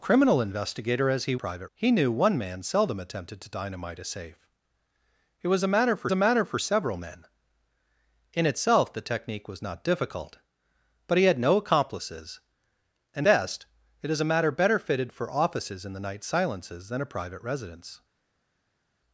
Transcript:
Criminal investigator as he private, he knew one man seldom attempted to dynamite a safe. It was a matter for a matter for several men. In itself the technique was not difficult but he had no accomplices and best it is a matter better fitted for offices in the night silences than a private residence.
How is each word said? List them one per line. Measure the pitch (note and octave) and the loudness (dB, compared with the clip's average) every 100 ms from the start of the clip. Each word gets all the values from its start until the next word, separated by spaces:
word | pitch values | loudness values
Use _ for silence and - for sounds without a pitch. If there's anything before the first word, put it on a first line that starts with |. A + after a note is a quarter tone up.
Criminal | - B3 C4+ D3+ | 4 6 6 4
investigator | G#2 G2+ G2+ - A2+ B2 C3+ | 2 -2 -6 -6 -2 0 2
as | C3 | 0
he | - | -2
private, | B2 F#2 F2+ F2+ _ | -4 -4 -8 -12 _
he | A#3+ | 2
knew | A3+ C3 | 4 2
one | A2+ G3 E3 | 4 2 2
man | F#2+ F#2 | -4 -6
seldom | F#2 - G#3 G2+ | -2 0 0 -2
attempted | F2 G#2 E2 G2+ | -6 -10 -10 -14
to | - | -12
dynamite | G2+ G2 F#2 F2 E2 | -8 -8 -8 -10 -10
a | |
safe. | F2+ G2+ E2 D#2+ _ _ _ _ _ _ _ _ _ _ | -10 -10 -12 -16 _ _ _ _ _ _ _ _ _ _
It | F3 | 0
was | F#3+ | 2
a | F#3+ | 2
matter | G3+ B3 G#3+ | 2 2 0
for | - | 0
a | F#3+ | 2
matter | G3+ A#3+ | 4 4
for | F#3 - | 0 -2
several | - G#3+ D3+ F2+ | 0 0 0 -4
men. | E2+ - - _ _ _ _ _ _ _ _ _ _ | -8 -14 -20 _ _ _ _ _ _ _ _ _ _
In | - E3 | 0 0
itself | - - A3+ B2 | 2 4 4 4
the | A2 | -4
technique | - A#2 - G#2 - | -4 -4 -4 -8 -8
was | F#2+ | -8
not | G2+ F2+ | -8 -4
difficult | - F3 B2+ F2+ D2+ - _ _ _ _ _ _ - | -2 0 -2 -6 -10 -16 _ _ _ _ _ _ 0
but | F3 | 4
he | F#3+ | 4
had | C#3 | 4
no | B2+ G3 | 4 2
accomplices | G#3 D#3 C#3+ F#2 - D#2+ D#2+ - _ _ _ _ _ _ _ | 4 2 2 -6 -10 -12 -14 -20 _ _ _ _ _ _ _
and | C#3+ | 2
best | D#3 E3+ F#2 - - _ _ _ | 4 4 2 -8 -14 _ _ _
it | D3 | -4
is | D3+ | 0
a | D#3 | 2
matter | D#3+ D#3+ | 2 2
better | C#3 F#3+ A3 | 2 2 2
fitted | - C3 B2+ | 0 -2 -2
for | - A#2 | -6 -4
offices | C#3 D#3+ - - F#2+ | 0 0 0 -8 -8
in | G2 | -8
the | F#2+ | -6
night | G2 G2+ | -6 -8
silences | - E3 F3+ G2 - F2 F#2+ | -2 0 0 -4 -10 -14 -6
than | B2 | -6
a | C#3 | -4
private | G2 F2+ F#2 | -6 -6 -8
residence. | A#2 C#3 F#2+ E2+ - - _ _ _ _ _ _ _ _ _ _ _ | -6 -6 -8 -14 -18 -20 _ _ _ _ _ _ _ _ _ _ _